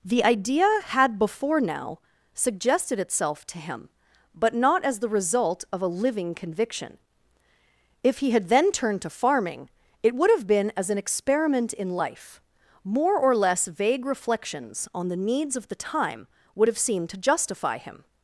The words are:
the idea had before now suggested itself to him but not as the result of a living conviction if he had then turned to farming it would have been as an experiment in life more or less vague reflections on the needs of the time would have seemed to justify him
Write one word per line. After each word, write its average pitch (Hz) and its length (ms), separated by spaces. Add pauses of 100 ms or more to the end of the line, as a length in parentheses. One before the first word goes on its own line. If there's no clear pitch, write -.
the 226 200
idea 240 440 (180)
had 247 340
before 277 420
now 151 380 (340)
suggested 240 680
itself 156 480
to - 120
him 151 300 (440)
but 226 220
not 269 280
as 269 140
the 220 120
result 196 640
of 185 120
a 190 40
living 185 460
conviction 170 640 (1040)
if 262 140
he 269 140
had 214 180
then 302 220
turned 208 300
to 160 100
farming 180 580 (320)
it 233 140
would 349 160
have 302 160
been 202 280
as 190 140
an 202 80
experiment 269 760
in 185 180
life 175 500 (420)
more 294 320
or 262 200
less 185 320
vague 220 380
reflections 214 840
on 180 180
the 180 120
needs 254 340
of 247 120
the 196 80
time 156 520 (280)
would 214 120
have 226 120
seemed 180 320
to 196 80
justify 185 580
him - 300 (180)